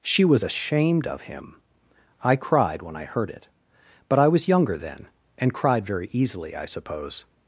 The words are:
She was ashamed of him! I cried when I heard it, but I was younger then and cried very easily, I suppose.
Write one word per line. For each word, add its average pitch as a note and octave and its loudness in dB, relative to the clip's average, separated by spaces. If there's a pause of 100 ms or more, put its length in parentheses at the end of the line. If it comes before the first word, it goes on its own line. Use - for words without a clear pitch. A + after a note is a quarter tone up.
She - 2
was C#3 6
ashamed D3+ 0
of C2+ -10
him! - -16 (640)
I B2+ 2
cried F2+ 0
when E2 -12
I D#2 -10
heard A2 -4
it, - -18 (580)
but C3+ 4
I D3 6
was E3 2
younger D#3+ 4
then D2 -12 (300)
and B2+ 2
cried B2 0
very F#2+ -4
easily, F#2 -2
I D2+ -8
suppose. - -8 (220)